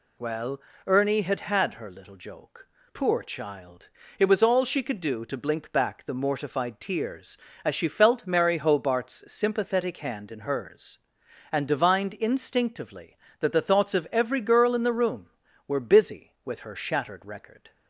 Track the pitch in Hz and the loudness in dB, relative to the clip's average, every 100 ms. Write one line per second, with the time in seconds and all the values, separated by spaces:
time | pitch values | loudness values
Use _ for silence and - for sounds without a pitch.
0 | _ _ 117 113 123 139 _ - - 190 | _ _ -8 -6 -6 -8 _ -16 2 4
1 | 208 214 185 196 - 202 147 - 107 92 | 4 0 0 -4 -2 0 0 -4 -14 -14
2 | 95 98 104 85 - - - _ _ - | -18 -16 -14 -16 -18 -20 -20 _ _ -2
3 | 262 135 - - 104 98 90 87 - _ | 0 0 -2 -8 -8 -12 -16 -20 -20 _
4 | - - 190 190 226 247 247 277 - 208 | -20 0 4 6 6 4 2 0 -2 -4
5 | 165 117 113 131 143 156 - 139 117 - | -2 -4 -4 -4 -2 -2 0 0 0 -4
6 | - 127 139 135 139 135 123 110 - 175 | -8 -4 -2 -2 -4 -4 -6 -8 -6 -4
7 | 117 82 - - - - 151 147 160 - | -4 -6 -12 -12 -14 -6 -4 0 -2 4
8 | 220 247 180 175 170 170 156 147 139 127 | 4 4 -2 2 2 2 2 2 2 -2
9 | - - - - 214 214 196 190 175 - | -2 -8 -4 -2 -2 -2 -2 -2 -4 -6
10 | 139 107 104 107 113 135 90 - - - | -8 -8 -10 -10 -4 -4 -6 -12 -12 -12
11 | _ _ _ - - 156 139 139 170 190 | _ _ _ -20 -4 -4 0 2 4 2
12 | 196 - 220 254 - 247 240 233 117 92 | -2 -4 -2 0 0 0 -2 -6 -12 -14
13 | 85 _ _ _ 151 160 151 196 202 185 | -18 _ _ _ 0 0 4 2 4 -2
14 | 156 220 226 269 214 233 240 240 240 233 | 0 -2 0 -2 2 4 4 2 -2 0
15 | 240 120 90 _ _ _ - 139 113 208 | -2 -2 -14 _ _ _ -4 -4 6 6
16 | - 98 _ _ - 117 113 98 - 151 | 6 -8 _ _ -10 -8 -10 -10 -4 -4
17 | 120 92 98 104 - - - _ | -4 -14 -14 -14 -16 -20 -20 _